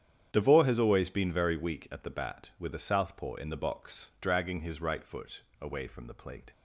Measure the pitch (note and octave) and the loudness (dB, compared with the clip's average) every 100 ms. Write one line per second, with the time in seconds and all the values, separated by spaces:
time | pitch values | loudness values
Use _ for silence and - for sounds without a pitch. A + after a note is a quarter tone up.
0 | _ _ _ G#2+ A2 D#3 C3+ A#2 A2+ G2 | _ _ _ 2 8 8 8 4 6 6
1 | F#2 G2+ F#2 E2+ F2 D#2+ E2 D2+ - - | 4 0 0 2 0 0 -2 -6 -10 -12
2 | - C#2+ B1 - - _ E2+ C#2+ - G2+ | -10 -8 -8 -8 -16 _ -8 -6 0 0
3 | F#2 - C#2 - D2+ D2+ D#2 - - - | 0 -6 -8 -6 -6 -4 -4 -4 -12 -16
4 | - _ F#2+ F2+ F2+ F2+ E2 D2+ D#2+ D#2 | -18 _ 0 0 0 -4 -6 -4 -2 -4
5 | - C2+ - - _ _ D2+ C#2+ C2 - | -6 -12 -12 -18 _ _ -8 -6 -8 -10
6 | A#1 - - B1+ - _ | -14 -14 -14 -14 -16 _